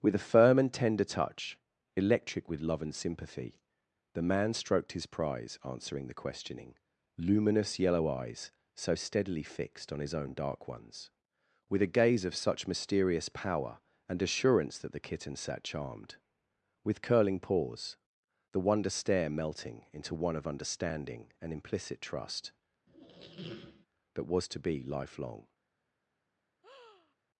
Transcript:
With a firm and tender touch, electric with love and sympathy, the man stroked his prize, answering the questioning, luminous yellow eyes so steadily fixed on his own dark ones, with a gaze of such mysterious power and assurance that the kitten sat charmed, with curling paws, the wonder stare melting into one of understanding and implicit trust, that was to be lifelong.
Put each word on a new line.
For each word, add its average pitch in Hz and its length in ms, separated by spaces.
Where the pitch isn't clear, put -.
With 101 120
a - 140
firm 120 280
and 135 160
tender 110 300
touch, - 560
electric - 540
with 80 100
love 80 220
and 78 120
sympathy, 78 680
the 85 100
man 98 320
stroked - 380
his 87 120
prize, 65 580
answering 65 440
the 62 120
questioning, 62 540
luminous 104 600
yellow 87 300
eyes 64 420
so - 220
steadily 92 480
fixed - 500
on 71 60
his 73 160
own 69 180
dark 69 340
ones, 57 440
with 98 140
a 85 100
gaze 117 320
of 85 80
such - 340
mysterious 92 600
power 73 480
and 90 140
assurance 95 560
that - 120
the - 140
kitten 76 300
sat - 280
charmed, 65 520
with 110 200
curling 101 360
paws, 71 580
the 95 100
wonder 98 300
stare 87 400
melting 76 640
into 76 200
one 85 220
of 76 100
understanding 73 960
and 82 100
implicit - 520
trust, - 480
that - 120
was 87 200
to - 140
be 76 200
lifelong. 65 680